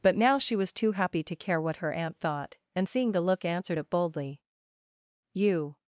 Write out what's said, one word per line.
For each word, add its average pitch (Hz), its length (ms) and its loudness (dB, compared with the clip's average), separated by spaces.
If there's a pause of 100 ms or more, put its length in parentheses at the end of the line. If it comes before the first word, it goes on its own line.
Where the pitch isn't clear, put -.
But 190 160 4
now 262 220 4
she - 160 0
was 190 180 -2
too 220 200 0
happy 180 300 -2
to 170 120 -8
care 165 260 -2
what 160 160 -2
her 156 160 -4
aunt 165 260 -6
thought, 147 380 -4 (180)
and 185 140 0
seeing 247 240 0
the 185 100 2
look, 185 220 2
answered 170 360 -2
it 160 120 -6
boldly. 156 540 -2 (920)
"You 175 440 2 (180)